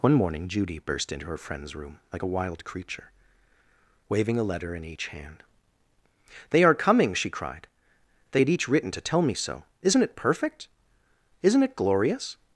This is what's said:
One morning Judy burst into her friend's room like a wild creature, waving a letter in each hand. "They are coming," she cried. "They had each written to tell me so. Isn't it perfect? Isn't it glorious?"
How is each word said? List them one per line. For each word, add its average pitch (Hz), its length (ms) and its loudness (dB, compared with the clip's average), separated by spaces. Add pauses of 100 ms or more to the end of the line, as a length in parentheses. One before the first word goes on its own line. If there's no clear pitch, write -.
One 131 140 6
morning 87 320 0
Judy 90 320 -4
burst - 320 -6
into 73 160 -10
her 82 100 -8
friend's 73 380 -12
room 76 240 -14 (120)
like 87 120 -8
a 95 40 -4
wild 92 380 -4
creature, - 480 -12 (960)
waving 110 320 0
a 113 40 0
letter 87 300 -4
in 82 120 -10
each 80 220 -10
hand. 78 360 -16 (1080)
"They 170 120 6
are 165 100 8
coming," 180 400 4
she 92 160 -4
cried. 71 380 -10 (640)
"They 139 100 4
had 135 100 4
each 170 180 0
written 120 240 0
to - 100 -10
tell 170 220 2
me 123 100 2
so. 67 320 -8 (160)
Isn't 254 220 4
it - 120 -2
perfect? - 540 -2 (720)
Isn't 240 220 6
it 262 120 -2
glorious?" 101 600 0 (180)